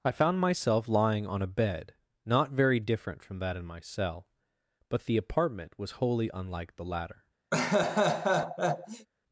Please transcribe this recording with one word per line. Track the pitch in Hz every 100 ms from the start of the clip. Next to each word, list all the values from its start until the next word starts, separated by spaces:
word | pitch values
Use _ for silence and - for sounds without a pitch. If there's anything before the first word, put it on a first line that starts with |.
'I | 131
found | - 156 185
myself | 180 180 - 110 113
lying | 107 110 107 101
on | 98
a | 95
bed, | 95 107 82 - _ _ _
not | 110 123 147
very | 135 135 123
different | 107 110 - -
from | - 95
that | 92
in | 90
my | 87 82
cell, | - - 95 82 - _ _ _ _ _ _
but | 117
the | - 113
apartment | - - 165 104 82 -
was | 98
wholly | - 127 117 110
unlike | 92 92 87 85
the | -
latter. | 87 85 82 - _ _ _ - - 202 - 214 196 - 196 180 - - 175 - - 220 - _ _